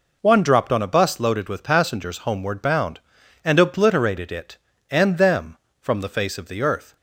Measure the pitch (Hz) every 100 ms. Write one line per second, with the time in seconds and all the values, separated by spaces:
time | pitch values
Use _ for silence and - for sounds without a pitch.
0 | _ _ 202 226 147 123 - 117 101 160
1 | 185 - 117 107 98 98 - 160 170 104
2 | 90 - - 101 95 101 139 156 92 -
3 | _ _ _ _ 160 151 175 185 214 180
4 | 117 92 87 87 - - _ _ _ 143
5 | 196 170 190 139 80 82 _ _ - 104
6 | 95 - 101 - 87 95 147 98 - _